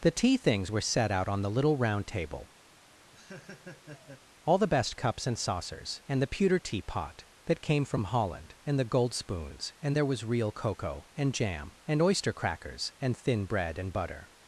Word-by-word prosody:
The 170 - +6
tea 245 +8 +5
things 100 - +2
were 110 0 0
set 110 0 +3
out 95 0 +1
on 100 0 0
the 100 - -1
little 145 +7 +4
round 105 -6 +1
table, - - -6 2.0
all 175 +5 +6
the 220 - +5
best 145 - +2
cups - - -1
and - - -1
saucers, - - -4
and 135 -1 +1
the 140 - +3
pewter 190 -2 +3
teapot 105 - -6 0.2
that 165 -1 +1
came 145 -3 +2
from 125 -4 -1
Holland, - - -2
and 145 -1 +2
the 130 - +3
gold 120 +1 +2
spoons; 80 -9 -5
and 145 -1 0
there 150 0 +4
was 135 -5 -1
real 115 -2 +1
cocoa, - - -5
and 140 -2 +1
jam, 90 - -3
and 155 +1 +3
oyster 185 0 +4
crackers, - - -4
and 125 -4 0
thin 115 -8 0
bread 90 -5 -2
and 95 0 -5
butter. - - -5
125 Hz, 180 wpm, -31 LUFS, 100-150 Hz, 2.0 s, The